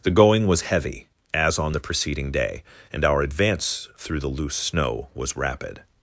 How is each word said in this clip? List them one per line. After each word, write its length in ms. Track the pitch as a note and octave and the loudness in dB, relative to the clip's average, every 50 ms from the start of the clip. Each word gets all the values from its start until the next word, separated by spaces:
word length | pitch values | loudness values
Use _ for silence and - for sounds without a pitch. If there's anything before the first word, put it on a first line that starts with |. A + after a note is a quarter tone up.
| - | 2
The 80 | F#2+ | 4
going 360 | F2 G#2 G#2+ G#2+ A2 A2 A2 | 6 8 8 8 8 4 4
was 140 | F#2+ F2+ - | 4 2 2
heavy, 480 | - - F#2+ F2 D#2+ - - - - _ _ _ _ _ | 2 0 -2 -2 -2 -4 -10 -10 -18 _ _ _ _ _
as 280 | - D#2 D#2 D#2+ D#2 - | -2 0 2 2 2 0
on 160 | D#2 D2+ D2+ | -2 -2 -2
the 80 | D2 | -4
preceding 500 | - - E2+ - - D#2 C#2+ C#2 C#2 C#2 | -4 -4 -4 -4 -2 -2 -4 -4 -4 -4
day, 320 | C2+ C#2 A#1 G1+ G1+ - _ - - - - _ - | -2 -2 -2 -2 -6 -10 _ -20 -20 -20 -18 _ -4
and 100 | - D#2 | 0 2
our 180 | D2 D2 C#2+ | 2 2 2
advance 680 | C#2+ C#2 C#2+ D#2 G2+ G#2+ G2 - - - - - - - _ | 0 -2 0 0 2 0 0 -2 -2 -4 -4 -6 -10 -14 _
through 240 | - - - D#2+ D2 | -16 -8 -6 -4 -4
the 80 | C#2 C#2 | -4 -4
loose 260 | C2+ C#2 D2+ C#2 - | -4 -4 -4 -4 -4
snow 540 | - - - - E2 C#2+ B1 A#1 A#1 - - _ | -4 -6 -2 -2 0 0 0 -2 -6 -8 -12 _
was 220 | A#1+ B1 - - | -6 -6 -6 -4
rapid. 460 | - C#2 C2+ B1+ - - - G1+ - - _ _ _ | -2 -4 -4 -4 -6 -10 -12 -12 -16 -20 _ _ _